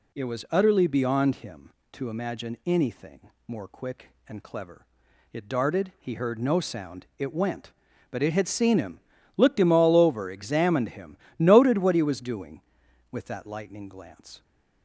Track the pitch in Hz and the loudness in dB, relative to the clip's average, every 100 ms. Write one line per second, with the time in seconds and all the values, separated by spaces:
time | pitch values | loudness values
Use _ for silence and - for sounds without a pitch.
0 | _ - 127 117 - 170 214 208 175 135 | _ -10 -8 -8 -2 2 4 4 2 2
1 | 127 139 139 127 101 76 73 _ _ - | 2 2 2 0 -10 -16 -20 _ _ -10
2 | 123 110 120 117 117 117 - 175 131 - | -8 -6 -8 -8 -10 -8 -2 0 0 -4
3 | 85 71 - _ - 117 95 - 127 127 | -20 -20 -20 _ -12 -12 -12 -12 -12 -12
4 | - _ - 107 - 110 90 78 _ _ | -20 _ -16 -16 -10 -12 -12 -18 _ _
5 | _ _ _ 120 104 127 139 180 190 _ | _ _ _ -16 -6 -2 0 -2 -4 _
6 | - 104 123 113 127 175 - 113 90 90 | -12 -6 -6 -4 -2 -2 -2 -10 -12 -16
7 | - _ 139 156 190 127 - _ _ _ | -18 _ -8 -2 -4 -4 -14 _ _ _
8 | _ 123 147 165 190 - 233 208 98 90 | _ -4 0 0 -2 0 2 2 0 -12
9 | _ _ _ - - - 175 165 165 170 | _ _ _ 2 2 4 4 6 6 6
10 | 170 113 95 98 101 147 180 156 107 - | 4 2 -8 -10 -4 0 2 0 -2 -8
11 | 82 76 - - 165 220 269 202 185 170 | -18 -20 -20 0 8 8 8 2 2 2
12 | 147 127 123 110 80 78 _ _ _ _ | 0 -2 -6 -8 -10 -18 _ _ _ _
13 | _ 123 - 104 104 107 104 104 98 95 | _ -12 -8 -12 -10 -12 -12 -14 -14 -16
14 | 85 76 - - _ _ _ _ | -20 -20 -20 -20 _ _ _ _